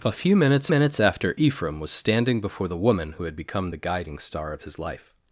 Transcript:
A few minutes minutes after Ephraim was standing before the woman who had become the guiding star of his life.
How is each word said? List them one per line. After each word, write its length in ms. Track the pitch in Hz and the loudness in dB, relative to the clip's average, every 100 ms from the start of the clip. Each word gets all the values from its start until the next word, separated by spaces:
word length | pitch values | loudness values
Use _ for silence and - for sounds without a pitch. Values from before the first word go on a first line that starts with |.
A 80 | 117 | -2
few 240 | - 180 | 0 4
minutes 360 | 202 147 143 - | 6 6 4 4
minutes 340 | 147 147 147 | 4 4 4
after 340 | 104 - 95 - | 2 4 -2 2
Ephraim 420 | 151 - 80 76 | 0 2 -6 -4
was 100 | 76 | -4
standing 500 | - - 110 120 117 | -2 0 2 2 0
before 280 | 98 - 92 | -4 -6 -6
the 100 | 85 | 0
woman 360 | 110 98 78 | 2 2 -2
who 100 | - | -8
had 120 | 85 | -8
become 360 | 78 80 101 92 | -8 -6 -4 -4
the 80 | 82 | -4
guiding 420 | 87 90 82 71 | -4 -4 -6 -10
star 320 | - 80 78 | -8 -6 -8
of 120 | 76 | -10
his 140 | 90 - | -12 -10
life. 360 | 80 69 _ _ _ | -10 -10 _ _ _